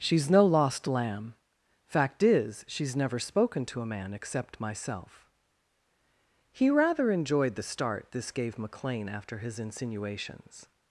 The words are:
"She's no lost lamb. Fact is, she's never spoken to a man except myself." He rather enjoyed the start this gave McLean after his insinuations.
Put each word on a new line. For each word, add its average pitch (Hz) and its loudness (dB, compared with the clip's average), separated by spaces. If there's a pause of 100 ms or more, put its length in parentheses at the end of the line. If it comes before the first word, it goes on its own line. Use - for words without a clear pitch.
"She's 156 2
no 196 10
lost 151 2
lamb. 113 -2 (500)
Fact 143 0
is, 135 2
she's 135 -6
never 135 0
spoken 196 0
to - -8
a 117 -6
man 101 -6
except - -8
myself." 107 -8 (1200)
He 262 4
rather 294 4
enjoyed 143 2
the 101 -6
start 110 -4
this - -6
gave 117 -4
McLean 113 -6
after 104 -10
his 110 -8
insinuations. 104 -8 (240)